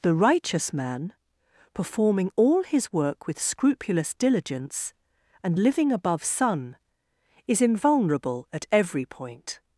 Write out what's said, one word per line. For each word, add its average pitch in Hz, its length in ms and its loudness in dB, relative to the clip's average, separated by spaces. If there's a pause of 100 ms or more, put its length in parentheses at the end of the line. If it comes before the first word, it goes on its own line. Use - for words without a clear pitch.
The 170 120 4
righteous 214 580 0
man, 131 400 -6 (640)
performing 196 600 0
all 302 280 4
his - 280 -2
work 143 360 -2
with 156 120 -6
scrupulous - 760 -2
diligence, 151 800 -2 (480)
and 175 160 0
living 269 340 2
above 180 320 -2
sun, 147 540 -2 (720)
is 240 140 2
invulnerable 202 920 2
at 156 180 -8
every 175 340 0
point. - 540 -14 (180)